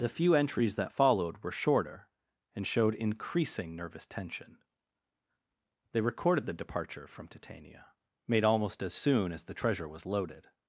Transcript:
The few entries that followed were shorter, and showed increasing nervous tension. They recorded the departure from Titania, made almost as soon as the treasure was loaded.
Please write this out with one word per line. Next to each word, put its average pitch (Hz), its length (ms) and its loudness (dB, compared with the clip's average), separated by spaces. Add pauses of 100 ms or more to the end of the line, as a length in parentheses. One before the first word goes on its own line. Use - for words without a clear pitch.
The 120 80 0
few 170 240 4
entries 135 440 2
that 98 140 -2
followed 101 540 2
were 90 80 -4
shorter, 92 560 0 (480)
and 101 100 -4
showed 110 280 2
increasing 107 800 -4
nervous 85 300 -10
tension. - 540 -10 (1300)
They 117 80 0
recorded 120 460 0
the 87 80 -6
departure 85 520 -8
from - 220 -16
Titania, 80 600 -18 (380)
made 110 200 4
almost 107 360 2
as 95 120 -2
soon 104 400 2
as 80 100 -10
the 90 100 -12
treasure 87 360 -2
was 78 160 -14
loaded. 92 420 -4 (200)